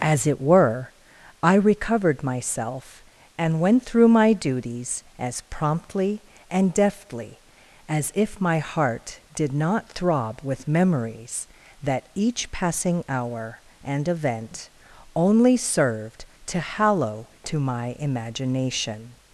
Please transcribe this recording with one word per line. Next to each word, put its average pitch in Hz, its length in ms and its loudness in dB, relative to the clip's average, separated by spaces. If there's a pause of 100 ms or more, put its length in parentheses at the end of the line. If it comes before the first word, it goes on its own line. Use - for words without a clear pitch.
As 156 240 2
it 147 160 0
were, 135 520 4 (500)
I 170 100 6
recovered 202 680 2
myself 127 800 -6 (320)
and 160 240 0
went 220 240 4
through 233 220 6
my 226 260 6
duties 123 720 -4 (160)
as 123 220 -6
promptly 190 800 -4 (280)
and 185 220 2
deftly 117 680 -2 (480)
as 151 260 -2
if 208 260 -2
my 170 200 0
heart - 600 -4 (140)
did 147 180 -2
not 160 400 -2
throb 135 500 -2
with 135 260 -6
memories 131 800 -2 (340)
that 135 320 -4
each 226 360 -2
passing 175 580 -2
hour 120 540 -6 (220)
and 139 240 -2
event 131 600 -6 (460)
only 226 400 4
served 113 680 -2 (220)
to 180 140 -4
hallow 147 680 0 (160)
to 156 160 -4
my 123 380 -4
imagination. 123 1160 -4 (180)